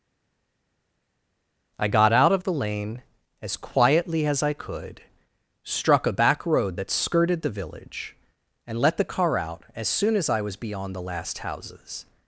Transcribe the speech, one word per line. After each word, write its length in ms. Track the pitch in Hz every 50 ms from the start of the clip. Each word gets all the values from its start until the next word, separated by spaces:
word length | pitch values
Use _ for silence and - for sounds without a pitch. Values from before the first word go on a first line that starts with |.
| _ _ _ _ _ _ _ _ _ _ _ _ _ _ _ _ _ _ _ _ _ _ _ _ _ _ _ _ _ _ _ _ _ _ _
I 100 | - 107
got 240 | 104 104 110 107 107
out 200 | 113 123 139 170
of 120 | 196 185 -
the 80 | 190
lane 500 | 175 147 113 104 104 104 104 104 113 123 - _ _ _ _ _ _ _
as 140 | - 110 -
quietly 720 | - - - - 135 120 131 147 165 - 180 160 160 151
as 160 | 147 147 135 151
I 100 | 147 147
could, 480 | - - - 87 78 87 - - - - _ _ _ _ _ _ _ _ _ _ _
struck 420 | _ - - - - - 147 135 -
a 80 | 120
back 340 | 98 104 117 123 147 - -
road 340 | 175 156 131 110 98 87
that 120 | 98 - -
skirted 540 | - - - - - 170 170 170 180 165
the 80 | 165 139
village, 680 | 104 104 87 78 85 85 - - - - - - - _ _ _ _ _ _ _ _ _ _
and 120 | - 113 117
let 180 | 127 156 -
the 80 | - 185
car 320 | - - - 180 165 131
out 280 | 92 82 80 85 - - - _
as 120 | 113 113
soon 300 | - - - 202 220 226
as 140 | 202 160 -
I 100 | 120 110
was 160 | 104 104 95
beyond 380 | - 120 107 104 98 98 95 92
the 60 | 92
last 380 | 90 90 87 85 82 - - -
houses. 680 | - 92 78 76 - - 87 - _ - - - - _ _ _ _